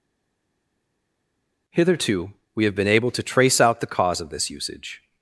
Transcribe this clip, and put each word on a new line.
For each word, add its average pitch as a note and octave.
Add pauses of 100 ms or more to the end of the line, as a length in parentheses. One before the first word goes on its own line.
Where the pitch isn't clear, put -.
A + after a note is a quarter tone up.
(1700)
Hitherto A#2 (240)
we A2
have G2+
been G2
able A2+
to -
trace -
out A#2
the -
cause F2+
of D#2
this -
usage. - (200)